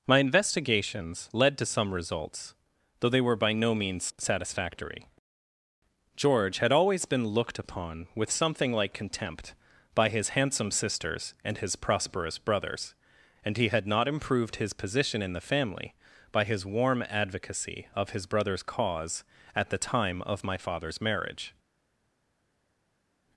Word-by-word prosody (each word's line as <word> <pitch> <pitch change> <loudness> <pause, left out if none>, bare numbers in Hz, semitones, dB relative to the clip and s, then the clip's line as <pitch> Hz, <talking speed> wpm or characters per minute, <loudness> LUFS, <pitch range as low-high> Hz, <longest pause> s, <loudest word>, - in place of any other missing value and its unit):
My 130 0 +9
investigations 130 - +3
led 135 +4 +5
to - - 0
some 110 -6 0
results, 85 -2 -6 0.4
though 120 - +3
they 130 +1 +5
were 120 -1 +3
by 110 0 +3
no 115 +1 +2
means 95 -4 -2
satisfactory. - - -3 1.1
George 110 -10 +3
had 120 - +3
always 180 +5 +5
been 125 -5 +1
looked 115 +2 -1
upon 85 -2 -9
with 110 -1 -2
something 155 -5 +2
like 105 -3 0
contempt 95 -5 -7 0.4
by 110 -1 +5
his 110 -2 0
handsome 135 -6 +2
sisters - - -1
and - - -4
his - - -1
prosperous - - -1
brothers, - - -2 0.5
and 105 +1 -2
he 120 -1 +5
had 105 - +1
not 105 +4 +3
improved 130 -6 0
his 105 -3 -3
position 115 +3 0
in 95 -2 -4
the 85 - -6
family 140 -1 -1 0.4
by 105 - +3
his 105 -4 -2
warm 120 +4 +2
advocacy 105 -3 -4
of 100 - -2
his 105 -5 -6
brother's 100 -2 0
cause 80 +1 -3 0.3
at - - +1
the - - -1
time 90 +1 0
of - - -4
my - - -2
father's - - -6
marriage. - - -3
110 Hz, 145 wpm, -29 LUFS, 100-130 Hz, 1.1 s, My